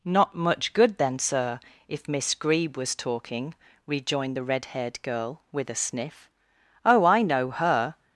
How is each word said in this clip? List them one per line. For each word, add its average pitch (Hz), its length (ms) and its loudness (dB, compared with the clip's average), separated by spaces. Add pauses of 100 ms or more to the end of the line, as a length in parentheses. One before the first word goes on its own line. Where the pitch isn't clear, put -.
"Not 185 320 2
much 170 380 0
good, 220 260 4
then, 131 220 0
sir, 123 400 -2 (280)
if - 220 -10
Miss 143 260 -2
Greeb 156 420 0
was 131 180 -4
talking," 123 600 -6 (300)
rejoined 135 520 -4
the 131 80 -4
red 131 220 -2
haired 120 380 -8
girl, 120 380 -6 (100)
with 139 180 -4
a 117 60 -10
sniff. - 540 -8 (560)
"Oh, 226 200 6
I 208 180 6
know 131 280 0
her." 151 440 0 (200)